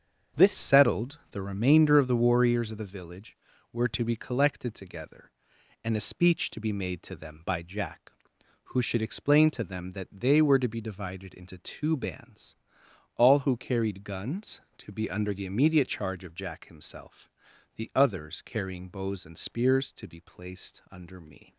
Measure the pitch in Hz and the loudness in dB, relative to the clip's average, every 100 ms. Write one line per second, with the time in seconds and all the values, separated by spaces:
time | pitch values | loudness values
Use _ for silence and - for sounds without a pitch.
0 | _ _ _ - 196 - - 139 131 87 | _ _ _ 4 4 4 6 6 6 4
1 | 123 - _ 101 98 98 120 156 151 147 | -4 -10 _ -8 -6 0 6 6 8 6
2 | 127 120 120 120 123 120 110 107 101 95 | 4 4 4 6 4 2 -2 -6 -8 -8
3 | 87 90 107 _ _ _ _ 117 123 - | -10 -12 -14 _ _ _ _ -2 -2 0
4 | 113 113 - 127 143 - 120 - 92 85 | -2 -2 -2 0 0 0 -8 -8 -12 -12
5 | 78 - - _ _ _ _ _ 113 110 | -12 -16 -20 _ _ _ _ _ -2 0
6 | - - 175 170 - - 110 101 92 90 | 0 2 2 2 -4 -4 -4 -2 -4 -6
7 | - 85 80 78 85 87 85 101 82 80 | -8 -12 -12 -8 -4 -4 -4 -6 -6 -8
8 | - _ _ _ _ _ _ 127 120 117 | -20 _ _ _ _ _ _ -2 0 -2
9 | 110 - - 147 156 - 92 92 90 95 | -2 -4 2 4 4 2 -6 -6 -6 -8
10 | 92 98 123 151 151 135 123 113 110 95 | -10 -4 2 4 4 4 2 -4 -8 -6
11 | 95 92 95 - 90 90 - - 151 151 | -8 -8 -12 -14 -16 -14 -14 -6 -2 -2
12 | 98 82 - 107 - _ _ _ _ _ | -4 -8 -18 -18 -18 _ _ _ _ _
13 | _ - 120 143 135 123 - 120 113 95 | _ 4 6 6 4 -2 0 0 0 -2
14 | 101 95 104 185 - - _ - - 101 | -8 -6 -4 -4 -4 -6 _ -18 -10 -6
15 | 110 98 104 98 95 101 151 156 131 - | -2 0 -2 -2 -4 2 4 4 0 -2
16 | 98 92 87 82 95 80 - 80 - 76 | -4 -4 -10 -10 -10 -10 -14 -14 -12 -12
17 | 69 - - _ _ _ _ - - 131 | -16 -20 -20 _ _ _ _ -10 -4 2
18 | 135 95 76 - - 110 95 92 90 95 | 2 2 -8 -12 -6 -4 -4 -6 -10 -6
19 | 98 98 80 82 - 117 123 131 135 - | -4 -4 -8 -10 -8 0 2 2 0 -12
20 | 90 85 - - 92 92 - - _ 92 | -14 -14 -18 -14 -12 -10 -12 -14 _ -14
21 | 85 92 78 - 87 | -12 -14 -16 -18 -20